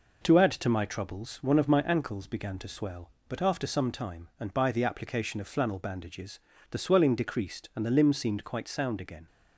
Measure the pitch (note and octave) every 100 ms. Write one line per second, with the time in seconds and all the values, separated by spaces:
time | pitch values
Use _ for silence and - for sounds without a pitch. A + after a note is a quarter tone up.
0 | _ _ - E3 F#3 - B2 A2 G#2 -
1 | F#2+ F#2+ A#2 - C3 D3+ C#3 C#3+ D3 E3+
2 | - G2+ F#2+ A2 G#2 F#2+ G2 - G2+ F2
3 | F2 _ _ C3 F#3+ F3 C#3 - B2+ -
4 | G#2 E2+ E2+ _ G#2 C3+ C3 A#2 A#2+ -
5 | - A#2+ G#2+ G#2 G2 - A#2+ F#2+ G2+ F#2
6 | E2+ - F#2+ - _ _ _ A2+ - F#3
7 | D3+ A#2 A2+ - F#2+ - - - A2 C3+
8 | D3+ C#3 A#2 G#2 - A#2+ - - C3+ G2+
9 | F#2 D#2+ E2 _ _